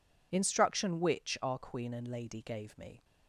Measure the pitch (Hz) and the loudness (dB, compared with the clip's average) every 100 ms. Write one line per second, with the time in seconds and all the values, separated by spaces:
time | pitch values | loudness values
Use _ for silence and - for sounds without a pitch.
0 | _ _ _ 180 196 - 202 - 202 165 | _ _ _ 0 2 6 4 4 0 2
1 | 175 135 - - 131 127 - 123 120 120 | 4 2 -2 -2 -2 -2 -4 -6 -4 -6
2 | 120 123 117 110 - 110 107 - 113 107 | -6 -6 -6 -8 -6 -8 -8 -12 -16 -16
3 | _ _ | _ _